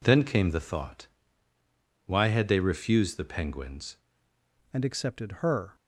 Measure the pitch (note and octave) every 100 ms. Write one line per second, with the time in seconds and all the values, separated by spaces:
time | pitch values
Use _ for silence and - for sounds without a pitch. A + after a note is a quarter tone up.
0 | - C#3 C#3 G#2+ F#2 D#2+ - E2 D2 -
1 | - _ _ _ _ _ _ _ _ _
2 | - F#2+ A2 A2+ G#2 G2 F#2 E2+ - A2+
3 | F#2+ - - - D#2 C2 C2+ C#2 - -
4 | _ _ _ _ _ _ _ C3 C3 -
5 | C3 - G#2+ G2 E3 C3 F#2+ _